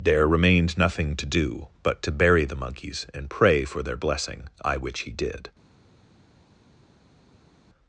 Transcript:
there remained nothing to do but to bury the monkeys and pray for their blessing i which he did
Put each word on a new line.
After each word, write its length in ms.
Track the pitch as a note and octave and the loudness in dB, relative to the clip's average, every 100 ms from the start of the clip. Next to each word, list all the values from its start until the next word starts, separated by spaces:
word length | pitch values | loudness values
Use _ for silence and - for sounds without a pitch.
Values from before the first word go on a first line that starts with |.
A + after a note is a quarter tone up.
there 240 | E2 D2+ D2+ | 4 4 4
remained 520 | E2 F2+ F2 E2 F2+ | 6 6 4 2 2
nothing 360 | E2+ - D2+ D2 | 0 0 -4 -4
to 100 | C#2+ | -2
do 400 | F2 C#2+ B1 - _ | -2 -2 -4 -14 _
but 180 | - B1+ | -4 -2
to 100 | - | -6
bury 320 | D2 F2 F2 | 2 4 4
the 100 | C#2+ | 2
monkeys 500 | C2+ B1+ C2+ D2 - - | -6 -10 -10 -12 -12 -12
and 160 | C#2+ C#2 | -12 -12
pray 360 | - G#2 D2+ | 2 4 4
for 180 | C2+ D2 | 0 -6
their 140 | C#2 B1+ | -6 -4
blessing 500 | D2+ D2+ - - - _ | -2 -2 -6 -10 -16 _
i 120 | - C#2+ | -4 -4
which 240 | C2+ - | -6 -8
he 100 | - | -10
did 380 | A1+ C#2+ - - _ _ _ _ _ _ _ _ _ _ _ _ _ _ _ _ _ _ _ _ _ _ _ | -6 -6 -6 -16 _ _ _ _ _ _ _ _ _ _ _ _ _ _ _ _ _ _ _ _ _ _ _